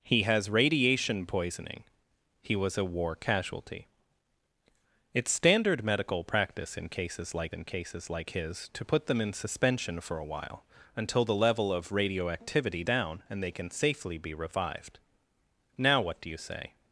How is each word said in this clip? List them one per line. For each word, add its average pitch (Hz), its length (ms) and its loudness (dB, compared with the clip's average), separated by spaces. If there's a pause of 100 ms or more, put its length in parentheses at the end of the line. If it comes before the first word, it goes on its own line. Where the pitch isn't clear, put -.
He 117 200 4
has 107 260 4
radiation 123 760 4
poisoning. - 580 -4 (580)
He - 140 0
was 98 220 2
a 101 80 2
war 87 300 -2
casualty. - 720 -2 (1300)
It's 123 180 0
standard 185 520 4
medical 101 400 0
practice - 540 0
in - 120 -6
cases - 460 -6
like 82 200 -4
in 85 120 -10
cases - 460 -8
like 82 200 -6
his 85 440 -6
to - 100 -8
put - 220 0
them 120 140 0
in 104 140 -2
suspension 120 680 -2
for 82 180 -6
a 76 80 -8
while, 76 380 -8 (320)
until 117 280 0
the 110 100 2
level 107 380 4
of 87 200 -2
radioactivity 95 920 0
down 101 460 -2
and 101 120 -6
they 87 100 -4
can 87 180 -8
safely 98 480 -2
be 78 160 -8
revived. 82 680 -6 (760)
Now 135 260 4
what 85 200 -4
do 85 80 -10
you 80 80 -8
say?" - 360 -10 (180)